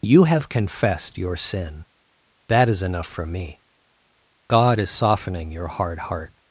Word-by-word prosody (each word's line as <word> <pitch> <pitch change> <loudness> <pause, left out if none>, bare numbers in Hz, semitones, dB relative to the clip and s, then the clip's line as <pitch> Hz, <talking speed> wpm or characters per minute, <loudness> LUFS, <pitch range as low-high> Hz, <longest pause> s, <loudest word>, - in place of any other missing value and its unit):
'You 145 - +8
have 160 -4 +2
confessed 105 -6 -2
your 90 -1 -4
sin, 80 -2 -3 0.6
that 120 +2 +5
is 105 -5 0
enough 90 -3 -4
for 85 -1 -9
me. 90 +1 -9 0.9
God 120 0 +5
is 100 - 0
softening 95 -7 0
your 85 +2 -8
hard 85 -1 -5
heart. - - -8
95 Hz, 150 wpm, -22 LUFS, 85-115 Hz, 0.9 s, You